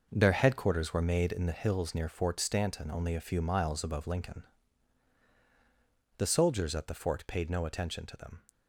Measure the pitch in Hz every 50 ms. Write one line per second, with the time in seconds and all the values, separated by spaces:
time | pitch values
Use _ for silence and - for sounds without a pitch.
0 | _ _ - 104 104 98 90 - - 135 123 - - 101 87 85 80 - - 85
1 | 85 87 87 87 87 87 90 - 90 85 85 - - 110 98 92 85 78 - 87
2 | 80 78 - - 92 87 85 - - - - 101 104 98 - - 80 78 73 85
3 | 85 85 82 80 - - 92 87 80 82 90 95 85 76 76 73 - 80 76 73
4 | - 85 87 90 87 - - - - _ _ _ _ _ _ _ _ _ _ _
5 | _ _ _ _ _ _ _ _ _ _ _ _ _ _ _ _ _ _ _ _
6 | _ _ _ - 104 - - - 165 175 131 104 87 76 78 78 - - 85 -
7 | - 87 80 - - - - 92 85 80 90 87 82 78 - - 90 80 - -
8 | - - - - - - - 85 _ - _ _ _